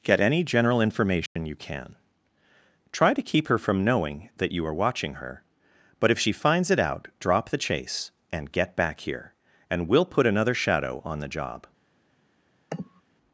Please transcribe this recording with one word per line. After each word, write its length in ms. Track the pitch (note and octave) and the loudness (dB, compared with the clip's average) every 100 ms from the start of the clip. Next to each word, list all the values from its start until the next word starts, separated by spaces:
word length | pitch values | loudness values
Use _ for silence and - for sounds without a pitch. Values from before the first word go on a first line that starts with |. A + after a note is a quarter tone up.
Get 160 | - G2 | 2 4
any 240 | G2+ D#3+ | 4 2
general 380 | E3 A#2+ A#2 B2 | 2 2 4 4
information 640 | A2 - G2+ F2+ D#2+ E2 | 2 2 0 0 -2 -8
you 100 | D#2+ | -8
can. 400 | D2 - C#2+ B1 - _ _ _ _ _ _ _ _ _ | -10 -10 -12 -12 -20 _ _ _ _ _ _ _ _ _
Try 220 | - E3+ | 2 2
to 80 | B3 | 2
keep 280 | - D#3 D3+ | 2 0 2
her 100 | A#2 | 0
from 260 | - G2 | 2 2
knowing 440 | G2+ B2 D2+ D2 F2+ - | 2 2 0 -6 -14 -4
that 140 | F2+ | -2
you 140 | F2 | -2
are 80 | D#2+ | -4
watching 420 | D#2 A2+ - D2+ | 0 -2 -2 -8
her, 280 | C2+ B1+ C2 _ _ _ _ _ _ | -8 -12 -14 _ _ _ _ _ _
but 100 | A2 | 2
if 80 | A#2 | 4
she 140 | A2 | 0
finds 400 | - D3 E3+ F3+ | 2 2 2 2
it 80 | E3 | 0
out 280 | D#2+ - - _ | 0 -4 -12 _
drop 320 | F#2+ F#2+ - | 2 2 2
the 60 | - | -6
chase 540 | - D2 - - - _ _ | -2 -4 -4 -10 -12 _ _
and 200 | E2+ C#2+ | -8 -4
get 240 | - F2+ | -2 -2
back 260 | - E2 D#2 | 0 -2 -2
here, 320 | - B1+ A#1+ _ _ _ _ | -8 -8 -12 _ _ _ _
and 180 | F2 E2+ | -4 2
we'll 180 | C3+ | 2
put 200 | F3+ - | 4 2
another 300 | A#2+ G2+ A2 | 2 2 0
shadow 480 | B2 - E2 C2 C2+ | 0 0 0 -2 -8
on 140 | D#2+ D#2 | -8 -8
the 80 | C#2+ | -6
job. 400 | D#2+ C2+ A1+ - _ _ _ _ _ _ _ _ _ _ - - _ _ _ _ | -6 -8 -10 -18 _ _ _ _ _ _ _ _ _ _ -12 -12 _ _ _ _